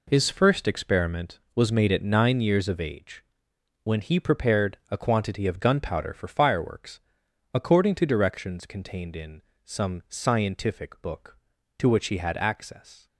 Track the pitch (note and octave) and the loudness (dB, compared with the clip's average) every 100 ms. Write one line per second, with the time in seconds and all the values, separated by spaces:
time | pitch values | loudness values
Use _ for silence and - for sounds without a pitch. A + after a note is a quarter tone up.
0 | - C#3+ - - F#3+ F#3+ G#2+ - - F#2+ | 2 0 0 2 2 4 -4 -6 0 0
1 | E2+ E2+ F2 - _ - A#2 A2+ G#2 F#2+ | 2 -4 -8 -14 _ 0 2 4 4 2
2 | G#2 G#2+ A#2 B2+ A2 G2+ F#2+ F2 D#2 C#2+ | 2 2 4 2 2 0 0 -4 -6 -10
3 | - - _ _ _ _ _ _ - G#2+ | -18 -20 _ _ _ _ _ _ -2 -2
4 | - E3+ - C#3+ A#2+ G#2+ G2+ - _ G2+ | 0 0 2 2 4 4 2 -4 _ -6
5 | - A2 G#2 G2+ F#2+ F2+ B2 C#3+ - E2 | 0 0 0 -2 -4 0 0 0 -2 -4
6 | D#2 - - - C#3+ F#2 - - - - | -4 -10 -8 0 2 2 -4 -12 -18 -20
7 | _ _ _ _ _ - - E3+ G3 F#3 | _ _ _ _ _ -6 2 4 4 0
8 | D#3 A2+ F#2+ - F#2+ F2 - G2+ F#2 F#2 | 0 2 2 0 -10 -10 -10 -12 -10 -10
9 | F2 E2 D#2 D#2 _ _ - - G2 F2 | -10 -10 -12 -16 _ _ -14 -4 -4 -4
10 | _ - - A#2 G2+ F#2+ A2+ - E2+ - | _ -4 0 2 0 -2 -6 -6 -14 -10
11 | F2 D#2 - _ _ _ _ - C3 A2 | -10 -10 -14 _ _ _ _ 0 2 2
12 | - F#2 E2+ E2 G#2 G#2+ - - - - | 0 -4 -4 -2 -4 -4 -14 -20 -20 -20
13 | _ | _